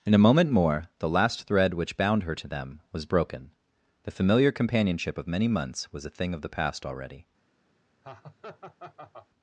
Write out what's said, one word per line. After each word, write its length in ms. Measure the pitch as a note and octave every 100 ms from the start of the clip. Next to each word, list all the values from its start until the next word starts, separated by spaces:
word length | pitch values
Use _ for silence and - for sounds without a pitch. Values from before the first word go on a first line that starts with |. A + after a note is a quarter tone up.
In 120 | -
a 120 | G#2 G#2+
moment 220 | D3 E3+
more 360 | A2+ E2 D2+ E2+ _
the 120 | D#2+
last 340 | F2+ A2+ -
thread 320 | - G2+ F#2+
which 200 | E2+ E2
bound 280 | - G2 A2
her 100 | E2+
to 140 | D#2 C#2
them 340 | C#2+ C2+ D2+ _
was 140 | E2
broken; 460 | D2+ F2+ D#2 C2 C2+ _ _ _ _ _
the 160 | - -
familiar 340 | F#2+ A2+ C#3
companionship 640 | - A#2 A#2 G2+ F2 -
of 120 | - D2+
many 200 | F2 A#2
months 460 | G#2 C2+ - -
was 140 | D2 C#2+
a 20 |
thing 240 | - F2+
of 80 | E2+
the 80 | C#2+
past 380 | - D2 - C#2+
already! 400 | C2 C2 C2+ - _ _ _ _ _ _ _ C3+ B2+ D3+ _ A3 - F3+ _ F3 - C#3 A#2+ G#2 _